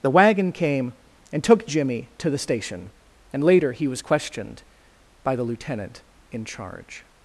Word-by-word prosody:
The 135 - +2
wagon 195 +3 +6
came 140 -8 -1 0.4
and 150 - -3
took 225 -1 +6
Jimmy 130 -6 -2
to 165 - -2
the 145 - -1
station, - - -5 0.4
and 140 +1 -3
later 170 -6 +6
he 145 +4 -3
was 130 -2 -5
questioned 150 -1 -3 0.6
by 135 -1 0
the 125 - -3
lieutenant 115 -2 -8 0.3
in 115 -3 -9
charge. - - -13
145 Hz, 155 wpm, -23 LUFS, 125-175 Hz, 0.6 s, wagon